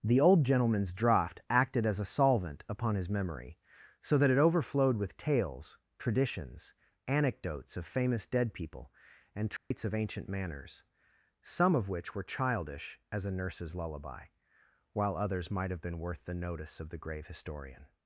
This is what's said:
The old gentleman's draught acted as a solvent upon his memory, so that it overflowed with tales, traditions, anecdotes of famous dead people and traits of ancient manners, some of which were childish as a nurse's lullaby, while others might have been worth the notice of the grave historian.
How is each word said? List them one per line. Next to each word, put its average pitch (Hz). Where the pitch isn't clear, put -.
The 120
old 170
gentleman's 117
draught 101
acted 123
as 104
a 104
solvent 98
upon 107
his 92
memory, 85
so -
that 135
it 127
overflowed 139
with 101
tales, 82
traditions, 101
anecdotes 120
of 87
famous 127
dead 123
people 69
and 104
traits -
of 101
ancient 107
manners, 90
some 180
of 107
which 90
were 98
childish 92
as 98
a 98
nurse's 90
lullaby, 73
while 101
others 92
might 92
have 87
been 85
worth 85
the 90
notice 87
of 80
the 82
grave 78
historian. 71